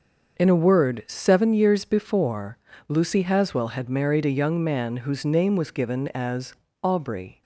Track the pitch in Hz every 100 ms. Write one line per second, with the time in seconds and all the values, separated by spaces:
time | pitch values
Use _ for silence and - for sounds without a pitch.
0 | _ _ _ - 185 175 175 190 131 117
1 | - - - 185 220 214 214 202 - 214
2 | - 202 139 107 101 127 _ - - 151
3 | 170 202 180 190 196 127 113 120 123 131
4 | 143 151 147 135 147 170 160 135 117 120
5 | 127 139 147 160 190 196 147 - 117 127
6 | 143 131 123 123 123 - _ _ 185 185
7 | 131 98 90 -